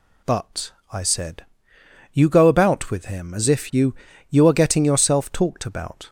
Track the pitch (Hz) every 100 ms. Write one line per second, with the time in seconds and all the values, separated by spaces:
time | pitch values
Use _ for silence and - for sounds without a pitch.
0 | _ _ - 113 - - - _ _ 98
1 | 92 - 85 85 _ _ _ _ _ _
2 | _ - 151 165 165 156 190 147 - 98
3 | - 95 87 95 110 147 - 127 131 -
4 | - - _ 143 160 156 151 160 147 139
5 | - 143 - - 180 - 113 90 85 -
6 | -